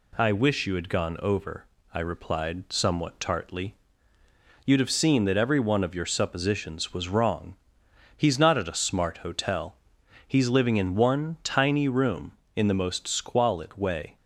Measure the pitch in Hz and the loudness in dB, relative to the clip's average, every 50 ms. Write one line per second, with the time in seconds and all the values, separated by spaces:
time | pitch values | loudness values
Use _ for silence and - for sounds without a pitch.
0 | _ _ - - 113 110 104 98 123 143 135 - - 98 95 90 85 90 - 92 | _ _ -2 0 2 2 2 2 2 2 2 0 -2 -2 -2 -4 -2 -2 -2 -2
1 | 85 82 85 - - 101 101 92 - - - - - _ _ _ _ _ - 85 | -2 -2 -4 -4 0 0 0 0 -2 -6 -12 -12 -16 _ _ _ _ _ -6 -6
2 | 85 85 87 - - - 85 80 80 82 87 90 92 _ - - - 98 90 85 | -4 -4 -6 -8 -4 -4 -2 -2 -2 -4 -6 -8 -10 _ -4 0 0 0 0 0
3 | 82 - - _ - - 90 - - - 90 90 92 104 - _ _ _ _ _ | -4 -6 -8 _ -4 -2 -2 -4 -4 -8 -8 -8 -8 -8 -10 _ _ _ _ _
4 | _ _ _ _ _ _ _ _ _ - - _ _ - 139 135 131 - - - | _ _ _ _ _ _ _ _ _ -20 -20 _ _ 2 4 4 4 0 0 2
5 | - 160 147 120 101 98 95 101 113 127 151 143 117 104 107 101 95 85 87 87 | 4 4 4 4 4 4 4 2 2 2 2 2 2 2 2 2 0 0 -2 -6
6 | 85 - - - 107 92 - 90 85 98 104 98 - 87 80 82 - - - 90 | -4 -4 0 -2 -2 -2 -2 -2 -2 0 -2 -2 -4 -10 -8 -8 -8 -8 -6 -8
7 | 87 90 95 110 117 107 87 - - 85 92 _ _ _ _ _ _ _ _ - | -6 -2 0 2 2 2 0 -4 -8 -16 -18 _ _ _ _ _ _ _ _ -20
8 | - - - _ - 151 127 127 156 165 160 127 90 82 - - - - - 92 | -20 -20 -6 _ 0 2 4 4 4 4 4 2 -2 -4 -4 -4 -4 -2 0 0
9 | 87 82 - - - 87 85 - - - 95 82 78 - - _ _ _ _ _ | -2 -2 -4 -8 -10 -8 -8 -4 -4 -2 -4 -4 -4 -8 -14 _ _ _ _ _
10 | _ _ - - - _ - 135 131 120 123 135 123 120 113 104 95 92 92 104 | _ _ -20 -20 -8 _ 2 2 2 4 4 2 4 4 2 2 2 0 2 4
11 | 117 127 135 143 151 160 165 - _ - - 135 135 143 147 147 147 139 123 127 | 4 4 2 0 -4 -6 -8 -10 _ -2 0 2 2 2 2 2 0 2 2 2
12 | 135 123 92 76 - - - _ _ _ _ 110 107 101 98 95 90 90 - - | 0 0 -2 -4 -8 -14 -16 _ _ _ _ 0 2 2 2 2 0 -2 -4 -6
13 | - - - - - - - 120 120 120 98 82 78 - - 98 98 95 87 78 | -6 -6 -6 -6 -6 -2 0 2 2 2 0 -2 -8 -12 -6 -4 -2 -2 -2 -4
14 | 76 - - _ _ | -6 -10 -16 _ _